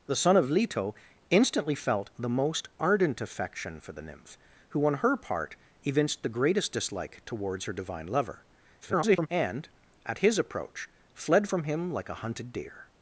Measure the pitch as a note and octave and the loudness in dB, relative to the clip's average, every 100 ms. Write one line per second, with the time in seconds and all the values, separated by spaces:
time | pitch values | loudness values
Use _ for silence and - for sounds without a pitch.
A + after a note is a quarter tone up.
0 | - C3 F3 F#3+ C3 E3 A#3 A2+ G2 - | -2 2 6 6 6 2 2 -2 -4 -8
1 | - _ _ F3+ B3+ - D#3 C#3+ - G#2 | -20 _ _ 4 4 2 -2 -2 0 0
2 | G2 - A#2+ B2 D3 D#3+ - - D#3+ G3+ | -2 -6 -2 0 0 -2 -8 -2 2 4
3 | F3+ A#2 G#2 - F#2 - F2+ D#2 - D#2 | 2 0 -6 -4 -6 -6 -10 -10 -12 -12
4 | D#2 D2 - - _ - _ D3+ D3 C#3+ | -12 -14 -20 -20 _ -20 _ 0 2 4
5 | A#3+ C#4 - F2 D2+ - _ _ - C3+ | 2 2 -2 -4 -4 -10 _ _ 0 2
6 | D3 - C3+ A2+ C#3+ G3 - A2+ - G2 | 2 -2 -4 2 2 2 -2 -4 -4 -6
7 | D#2 - - A2+ G2 F#2+ - F#2 F#2+ E2+ | -8 -12 -10 -6 -4 -4 -6 -6 -6 -8
8 | E2 C3 G#2+ - _ _ _ _ - F3+ | -2 -2 -2 -10 _ _ _ _ -2 0
9 | G3+ F#3 D#3+ F3 G#2 A#2 - _ _ _ | 4 4 2 0 -2 -4 -10 _ _ _
10 | - A2+ G3+ G#3 - F#2 C#2 - - _ | -8 2 2 2 -2 -4 -8 -12 -14 _
11 | _ - - F3 G3+ F#3 D3 D#3 F3+ A#2+ | _ -10 4 4 4 -2 0 -2 -2 -4
12 | - E2 A2+ A2+ A#2+ G#2 - - - _ | -6 -6 -6 -6 -8 -8 -10 -14 -20 _